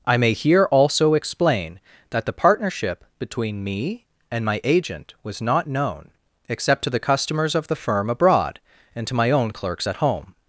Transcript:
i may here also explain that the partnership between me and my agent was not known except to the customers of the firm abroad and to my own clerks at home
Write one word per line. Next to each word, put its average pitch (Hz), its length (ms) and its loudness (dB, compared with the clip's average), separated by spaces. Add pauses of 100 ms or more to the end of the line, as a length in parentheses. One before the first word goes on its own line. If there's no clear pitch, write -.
i 123 120 4
may 117 160 4
here 175 320 4
also 147 480 4
explain 107 680 0 (300)
that 117 160 -2
the 113 80 -2
partnership 180 720 0 (140)
between 104 440 -6
me 110 420 -4 (260)
and 117 120 -4
my 107 200 0
agent 143 500 -2 (100)
was 104 180 -10
not 127 260 -2
known 131 420 -6 (400)
except 139 360 0
to 143 40 -2
the 123 100 0
customers 156 560 -2
of 156 120 -2
the 160 80 -2
firm 104 340 -2
abroad 120 500 -2 (360)
and 117 120 -6
to - 60 -6
my 120 160 0
own 127 220 0
clerks 90 360 -6
at 98 120 -4
home 95 360 -2 (140)